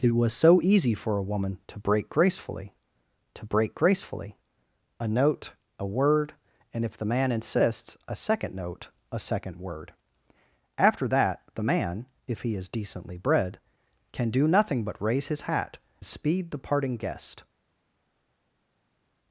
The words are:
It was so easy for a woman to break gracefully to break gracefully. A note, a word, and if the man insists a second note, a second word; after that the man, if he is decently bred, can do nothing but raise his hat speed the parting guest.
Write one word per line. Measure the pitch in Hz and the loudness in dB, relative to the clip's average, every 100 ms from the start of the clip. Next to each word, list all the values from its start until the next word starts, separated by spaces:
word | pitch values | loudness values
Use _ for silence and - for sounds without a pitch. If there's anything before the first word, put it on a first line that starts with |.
It | 123 | 4
was | 117 117 | 4 2
so | - 160 180 | 6 8 6
easy | 180 208 127 | 6 4 4
for | 107 113 101 | 0 0 -2
a | |
woman | 98 104 95 95 - | -2 -2 -2 -6 -10
to | 107 | -6
break | 101 104 107 | 2 2 2
gracefully | 147 185 - - 92 101 _ _ _ _ _ _ | 2 2 2 -8 -10 -10 _ _ _ _ _ _
to | - | -16
break | 107 107 110 | 0 0 0
gracefully. | - 170 202 - 98 92 - _ _ _ _ _ _ | 2 2 2 -2 -10 -10 -14 _ _ _ _ _ _
A | 110 | 0
note, | 110 143 - - - _ - | 2 2 0 -10 -18 _ -8
a | |
word, | 98 107 143 151 147 - _ _ _ | -4 0 2 2 -2 -10 _ _ _
and | 117 | -4
if | 113 - | -4 -2
the | |
man | 107 123 131 | -2 0 0
insists | 113 - 120 135 117 - - - | 0 0 2 2 0 -8 -14 -8
a | |
second | - - 220 92 | -4 0 0 -2
note, | 95 90 85 - _ _ | -6 -8 -8 -14 _ _
a | 117 | -6
second | - 104 98 87 | -2 -4 -4 -10
word; | 92 78 82 _ _ _ _ _ _ _ _ - | -10 -10 -12 _ _ _ _ _ _ _ _ 4
after | 190 - 120 | 4 4 0
that | 131 104 90 _ | 2 2 -2 _
the | - | -4
man, | 110 170 90 98 127 _ | 0 0 -2 -4 -10 _
if | - 113 | -8 -4
he | 120 | -4
is | 101 95 | -4 -4
decently | 117 104 92 87 90 | -6 -6 -6 -8 -6
bred, | 127 151 92 113 _ _ _ _ _ | 0 2 0 -6 _ _ _ _ _
can | - 117 | -4 -2
do | 123 156 | 0 2
nothing | 185 214 131 | 2 2 -2
but | 104 - | -4 -2
raise | 107 131 - | 0 0 -2
his | 151 | -6
hat | - 147 - - _ _ | -2 -4 -4 -12 _ _
speed | - - 151 185 170 | -8 -4 -2 -2 -4
the | 139 | -10
parting | - 143 135 117 | -2 -2 0 -4
guest. | 95 76 - - _ _ _ _ _ _ _ _ _ _ _ _ _ _ _ _ _ _ _ | -6 -6 -10 -10 _ _ _ _ _ _ _ _ _ _ _ _ _ _ _ _ _ _ _